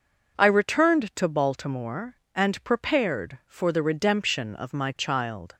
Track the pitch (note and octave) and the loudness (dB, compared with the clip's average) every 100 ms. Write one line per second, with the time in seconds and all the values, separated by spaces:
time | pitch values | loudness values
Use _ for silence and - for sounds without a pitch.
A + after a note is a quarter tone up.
0 | _ _ _ - G3+ G3+ - - E4 E4 | _ _ _ 2 4 4 2 2 4 4
1 | G#3+ - F3 D3+ C#3 C3+ D3 C3 A#2 C3+ | 0 -2 -2 2 0 -2 -6 -6 -6 -8
2 | A#3+ _ _ - G3 G3 - A#3+ - D4+ | -10 _ _ 0 0 0 -2 -2 2 0
3 | G#3 B2 E2+ - _ - F3 E3 D3+ D#3 | 0 -4 -6 -12 _ -2 0 2 0 2
4 | G#3 G#3 - - A2 - B2+ C#3+ C3+ - | 2 2 0 -4 -6 -8 -8 -4 -4 -4
5 | - C3+ A#2+ G#2+ E2+ | -2 -2 -2 -8 -12